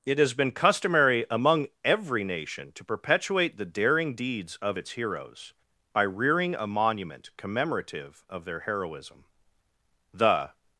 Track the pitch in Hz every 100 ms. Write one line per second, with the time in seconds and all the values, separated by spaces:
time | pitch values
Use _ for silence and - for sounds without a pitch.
0 | - 139 139 120 135 - 180 202 190 165
1 | 135 120 113 117 139 160 139 _ 127 208
2 | 180 117 98 87 76 - 69 - - 110
3 | - 175 - 190 170 - 92 101 113 156
4 | 160 120 123 117 85 - 101 92 - -
5 | 117 80 64 58 - _ _ _ _ 107
6 | 101 95 135 170 180 170 104 104 110 107
7 | 90 67 - - 98 110 160 113 87 80
8 | 71 - _ 92 85 82 - 104 87 73
9 | 67 69 _ _ _ _ _ _ _ _
10 | _ 95 110 82 67 _ _